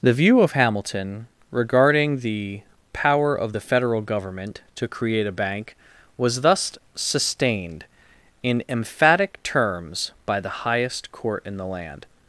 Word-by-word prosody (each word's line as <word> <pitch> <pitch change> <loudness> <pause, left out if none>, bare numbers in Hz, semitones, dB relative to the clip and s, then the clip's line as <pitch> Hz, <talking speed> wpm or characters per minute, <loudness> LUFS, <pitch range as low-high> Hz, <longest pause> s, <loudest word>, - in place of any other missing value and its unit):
The 125 - +6
view 205 - +6
of 170 -7 +4
Hamilton 105 -4 -1 0.3
regarding 135 +4 +4
the 105 -3 -6 0.3
power 145 -1 +2
of 115 -3 -5
the 110 - -5
federal 120 -1 0
government 100 -1 -7
to - - -5
create 110 -2 -2
a 100 - -4
bank 100 +3 -5 0.4
was 125 0 0
thus - - +4 0.2
sustained 95 -11 -1 0.6
in 120 -2 0
emphatic 155 - +3
terms 90 -8 -1 0.2
by 100 -1 -1
the 95 - -8
highest 120 +4 -3
court 110 -3 -5
in 100 -1 -10
the 95 - -8
land. 85 -6 -10
115 Hz, 135 wpm, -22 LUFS, 100-125 Hz, 0.6 s, The